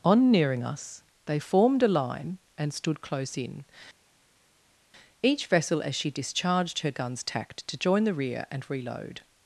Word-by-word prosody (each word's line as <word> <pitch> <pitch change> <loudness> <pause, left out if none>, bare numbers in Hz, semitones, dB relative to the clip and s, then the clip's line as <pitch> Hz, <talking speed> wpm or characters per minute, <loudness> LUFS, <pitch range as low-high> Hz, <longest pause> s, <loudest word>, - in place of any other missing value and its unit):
On 240 +9 +7
nearing 140 - +4
us, 140 0 -8 0.2
they 150 -1 -1
formed 240 - +4
a - - +8
line, 170 - -2 0.2
and 150 -1 -3
stood 155 -1 -3
close 135 -1 -6
in; 135 +2 -8 1.5
each 280 +4 +2
vessel 170 -3 +3
as 135 - -4
she 150 - -2
discharged 180 +6 0
her 150 -3 -2
guns 125 -2 -6
tacked - - -6
to - - -6
join 195 +4 +3
the 210 -2 +1
rear 135 -5 -4
and 135 0 -9
reload. 130 -4 -8
150 Hz, 160 wpm, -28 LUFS, 135-185 Hz, 1.5 s, a